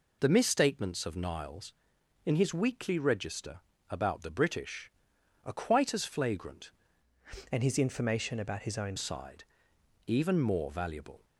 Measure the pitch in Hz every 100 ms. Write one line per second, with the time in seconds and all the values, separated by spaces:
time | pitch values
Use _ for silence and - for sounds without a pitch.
0 | _ _ 139 202 - - 143 139 98 87
1 | - 82 90 82 73 80 - _ _ _
2 | _ _ - 156 196 165 240 247 - 170
3 | 139 107 80 - - 67 _ _ _ 92
4 | 101 80 80 78 170 - 67 - - _
5 | _ _ _ _ - - - 240 285 214
6 | - - 127 98 73 67 - _ _ _
7 | _ _ - - - 127 131 123 131 -
8 | 120 113 - 113 107 104 - 107 101 95
9 | - 67 67 - - _ _ _ _ _
10 | - 120 160 180 120 92 73 80 87 78
11 | 73 67 _